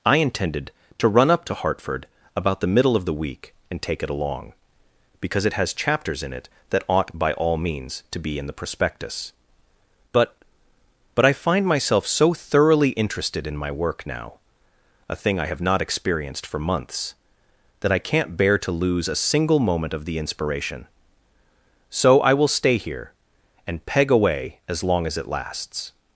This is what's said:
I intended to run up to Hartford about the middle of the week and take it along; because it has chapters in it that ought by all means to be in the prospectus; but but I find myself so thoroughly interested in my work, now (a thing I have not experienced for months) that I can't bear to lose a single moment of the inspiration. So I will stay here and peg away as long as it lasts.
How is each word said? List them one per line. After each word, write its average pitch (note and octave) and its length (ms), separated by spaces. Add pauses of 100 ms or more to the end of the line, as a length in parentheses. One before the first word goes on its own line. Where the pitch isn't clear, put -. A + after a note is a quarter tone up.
I B2 120
intended F2 540 (260)
to B2 100
run A#2+ 220
up E3+ 160
to - 80
Hartford D2 540 (280)
about F#2+ 240
the F#2 140
middle B2+ 220
of F#2 100
the E2+ 80
week D2 400 (160)
and E2 100
take - 220
it D2+ 80
along; C#2+ 440 (680)
because G2 260
it G#2 80
has F#2+ 200
chapters D#2+ 500
in C2 100
it B1+ 160 (220)
that - 180
ought F#2 300
by D#2+ 140
all E2 220
means D#2 540
to - 100
be D#2 200
in C#2+ 80
the C#2+ 60
prospectus; - 800 (760)
but - 240 (800)
but A#2+ 100
I C#3 100
find F#3+ 340
myself C3 400
so E3 260
thoroughly D3+ 580
interested F#2 540
in D2+ 100
my D2 140
work, D2 380
now A#1 320 (680)
(a - 80
thing F#2+ 240
I D#2 60
have D#2 160
not F#2 220
experienced D2+ 640
for D#2 120
months) D#2 540 (680)
that G2 100
I F#2 80
can't D3 360
bear G2+ 220
to - 140
lose F2+ 360
a D#2 80
single D#3 440
moment E2+ 340
of D2+ 120
the E2 120
inspiration. D2 680 (1040)
So C3 300
I C3 120
will C#3+ 140
stay C3 300
here C2 360 (540)
and E2+ 180
peg C#3 240
away E2+ 480 (100)
as F2 160
long F2+ 220
as D#2 100
it D#2+ 120
lasts. - 680 (220)